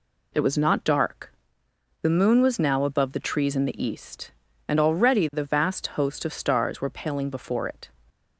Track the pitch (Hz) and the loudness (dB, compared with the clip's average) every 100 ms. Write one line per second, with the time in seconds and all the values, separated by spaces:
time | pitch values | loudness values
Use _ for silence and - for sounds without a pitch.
0 | _ _ _ - 131 156 151 196 - 147 | _ _ _ -2 0 2 2 2 2 2
1 | 120 - - _ _ _ _ _ _ _ | 0 -2 -20 _ _ _ _ _ _ _
2 | 165 170 202 240 254 240 151 135 143 143 | 0 4 4 6 4 2 0 2 0 0
3 | 135 135 - - 143 139 139 - 123 - | 0 -2 -4 -2 0 0 -2 -2 -6 -6
4 | - - - _ _ _ - 151 156 165 | -12 -18 -18 _ _ _ -2 2 2 2
5 | 247 247 156 147 143 147 165 - - - | 2 2 0 -4 -2 0 0 -4 -8 -2
6 | 139 - 156 - - 127 113 110 139 - | -2 -2 -8 -4 0 0 0 -4 -6 -6
7 | 151 143 139 131 - 120 101 - - _ | -6 -4 -4 -6 -6 -4 -4 -8 -20 _
8 | _ _ _ | _ _ _